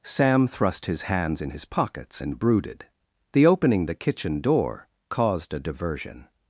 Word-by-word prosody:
Sam 130 -2 +4
thrust 105 -6 -2
his 85 -4 -3
hands 85 -5 -2
in 75 -3 -6
his 75 +1 -9
pockets - - -4
and 70 - -7
brooded. 115 -3 0 0.5
The 140 +3 +7
opening 125 - +5
the 85 - -4
kitchen 75 -1 -3
door - - 0 0.2
caused - - -1
a - - -5
diversion. 75 -7 -7
90 Hz, 155 wpm, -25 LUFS, 75-120 Hz, 0.5 s, The